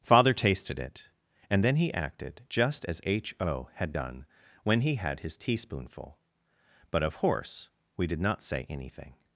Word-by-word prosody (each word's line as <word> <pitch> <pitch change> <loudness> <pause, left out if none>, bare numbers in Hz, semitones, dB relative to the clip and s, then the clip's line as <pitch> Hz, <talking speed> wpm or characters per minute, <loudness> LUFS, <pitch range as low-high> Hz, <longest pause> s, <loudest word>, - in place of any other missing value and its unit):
Father 125 0 +9
tasted 95 - +2
it, 65 -1 -9 0.4
and 100 -1 +4
then 130 +5 +5
he 170 +1 +2
acted 80 +6 -6
just 130 +6 +2
as 85 -1 -4
H. 100 +2 -1
O. 70 -9 -2
had - - -4
done 65 0 -6 0.4
when 110 +2 +4
he 150 +2 +2
had 80 - -3
his 80 0 -5
teaspoonful, 110 - -5 0.7
but 85 - +2
of 80 - 0
horse - - -1 0.3
we - - +1
did - - -3
not - - +1
say 65 - -3
anything. 70 -4 -11
95 Hz, 165 wpm, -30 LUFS, 75-120 Hz, 0.7 s, Father